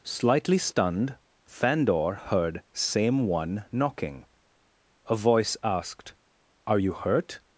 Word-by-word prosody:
Slightly 140 +11 +2
stunned, 120 - 0 0.3
Fandor - - +1
heard 85 0 -2
same 120 +3 +2
one 90 +4 -3
knocking. 120 - -3 0.8
A 115 - +3
voice 110 -1 +3
asked: - - -4 0.5
"Are 105 -1 +3
you 95 -1 0
hurt?" - - -2
105 Hz, 105 wpm, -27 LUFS, 90-125 Hz, 0.8 s, A